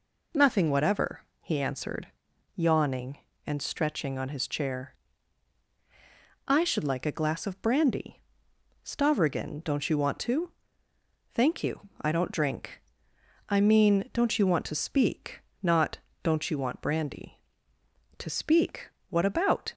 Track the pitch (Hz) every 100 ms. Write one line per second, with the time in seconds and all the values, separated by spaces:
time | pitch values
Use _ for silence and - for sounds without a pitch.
0 | _ _ _ 254 285 - 165 139 151 202
1 | - - _ _ - 151 139 139 - -
2 | - _ _ _ _ - 165 160 147 131
3 | 123 143 _ _ - 147 - - 151 -
4 | 139 131 131 147 - - 139 127 131 _
5 | _ _ _ _ _ _ _ _ _ _
6 | - - _ _ - 285 339 - 147 127
7 | 156 147 156 160 202 180 220 269 294 -
8 | - - _ _ _ _ _ _ - -
9 | 285 269 151 127 - 147 160 147 - 151
10 | 143 135 - 269 349 _ _ _ _ _
11 | _ _ _ - 277 339 135 - - _
12 | 151 165 180 - 143 127 - - _ _
13 | _ _ _ _ - 202 208 214 214 202
14 | - - 240 - 190 180 - 156 - 277
15 | 196 - - - _ _ 180 165 156 -
16 | _ _ 165 156 - 143 131 - 143 156
17 | 151 - - _ _ _ _ _ _ _
18 | _ _ - - - 330 - - - _
19 | _ 170 196 320 370 - -